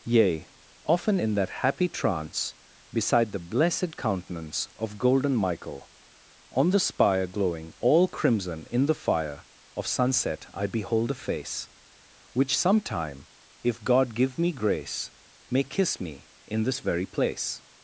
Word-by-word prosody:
Yea, 110 -9 +3 0.4
often 180 +5 +2
in 110 -11 0
that 100 -2 +1
happy 160 +8 +1
trance, 80 - -2 0.4
Beside 115 -3 +2
the 95 -4 -5
blessed 165 - +1
countenance 90 -7 -3
Of 105 -1 -5
golden 135 +3 +3
Michael, 90 - -3 0.6
on 175 - +4
the 200 +2 +5
spire 95 - +3
Glowing 90 -4 -3
all 160 +10 +5
crimson 90 -8 0
in 125 +4 +3
the 155 - +1
fire 75 -3 -1 0.3
Of - - -4
sunset, 125 0 +1
I 100 +2 -2
behold 115 +2 0
a - - -11
face, - - -4 0.6
Which 135 +1 +3
sometime, 85 - +1 0.4
if 120 -2 -1
God 125 -2 +4
give 130 +2 +1
me 170 +1 +2
grace, 110 - -2 0.4
May 130 +2 +3
kiss 185 +7 0
me 75 -7 -9 0.2
in 110 +1 -1
this 130 +2 -1
very 90 -6 -1
place. - - -2
115 Hz, 140 wpm, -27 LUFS, 90-135 Hz, 0.6 s, the